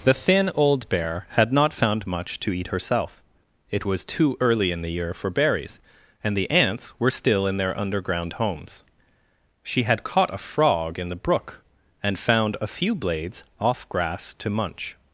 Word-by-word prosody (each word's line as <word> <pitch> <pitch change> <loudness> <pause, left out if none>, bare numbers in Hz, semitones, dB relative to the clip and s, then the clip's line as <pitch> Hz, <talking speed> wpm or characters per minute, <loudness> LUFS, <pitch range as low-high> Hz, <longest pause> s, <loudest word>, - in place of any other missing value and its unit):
The 130 - +7
thin 190 +6 +4
old 140 -6 +3
bear 85 0 -2
had 110 +2 +4
not 150 +2 +5
found 105 -2 0
much 90 -1 -5
to 105 - -2
eat 90 -1 -4
herself. - - -2 0.5
It 100 - -3
was 95 -4 0
too 150 -6 +1
early 115 -7 +3
in 85 -1 -5
the 85 - -5
year 85 0 -4
for - - -5
berries, - - 0 0.4
and 105 -1 0
the 95 -2 0
ants - - +3
were - - +3
still 100 0 +2
in 95 0 -1
their 95 -1 -1
underground 95 -4 -3
homes. 95 - -5 0.8
She - - 0
had - - +2
caught - - +2
a - - -5
frog 80 +1 +1
in 90 - -5
the 90 - -6
brook, 90 - -2 0.4
and 100 -3 0
found 110 -3 +2
a 105 - -3
few 190 - -1
blades 85 - -4
off - - -1
grass - - -3
to 110 - -5
munch. 105 -4 -4
100 Hz, 180 wpm, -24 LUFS, 90-115 Hz, 0.8 s, The